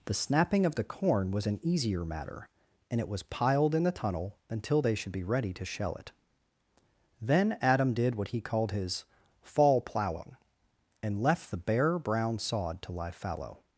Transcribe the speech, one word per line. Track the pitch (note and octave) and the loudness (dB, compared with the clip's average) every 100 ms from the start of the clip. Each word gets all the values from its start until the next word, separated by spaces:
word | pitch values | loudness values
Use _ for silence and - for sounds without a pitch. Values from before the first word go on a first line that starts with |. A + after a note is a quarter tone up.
The | - | -2
snapping | G#2 - D3 F3+ G3+ | -4 2 4 4 4
of | F#3 | 2
the | D3 | 0
corn | G#2+ - F#3 A2 F#2+ | -6 -2 2 2 2
was | G2+ G#2 | 0 0
an | G#2 | 0
easier | E3 F3 A#2 F2+ | 0 0 0 -2
matter, | E2 D#2+ C2+ - - _ _ _ _ | -2 -6 -8 -12 -16 _ _ _ _
and | A#2 | -2
it | F#2 | -2
was | G2+ | -6
piled | - - B2 C#3 D3+ | -8 0 2 4 2
in | D#3+ | 2
the | F3 | 0
tunnel | F3+ G#2+ E2+ F#2 - _ | 0 -2 -2 -6 -10 _
until | A2+ - D3+ | -8 0 2
they | C3 | 2
should | G#2+ G2+ | -2 -4
be | F#2+ | -6
ready | F2+ B2+ G#2+ | -2 -2 -2
to | F2+ | -6
shell | F#2 - F#2+ - | -10 -4 -6 -6
it. | - _ _ _ _ _ _ _ _ _ _ _ | -12 _ _ _ _ _ _ _ _ _ _ _
Then | A2 E3+ G#3 G#3+ | 2 4 4 2
Adam | B2+ C3 C3 | 4 4 4
did | A#2 A#2+ G#2+ | 2 0 0
what | G2+ | -4
he | A#2 | -4
called | - A2+ A2 | -2 -2 0
his | G#2 F#2 - - _ _ _ | -2 -4 -6 -12 _ _ _
"fall | - - D3 B2+ | -4 4 6 4
plowing," | - G#2+ G2 E2 - C3 _ _ _ _ _ _ | 0 -4 -4 -4 -10 -20 _ _ _ _ _ _
and | G#2+ G2+ | -4 0
left | B2+ E3+ - | 0 0 -4
the | F#2 | -6
bare | G2 A2+ D3+ F3 | 0 2 2 0
brown | B2+ A2+ A2+ A2 | 0 0 0 -2
sod | - A2 F2 E2 | -4 -4 -4 -6
to | - | -8
lie | F2 E2+ | -6 -8
fallow. | - G2 E2 B1 - _ | -6 -8 -6 -8 -14 _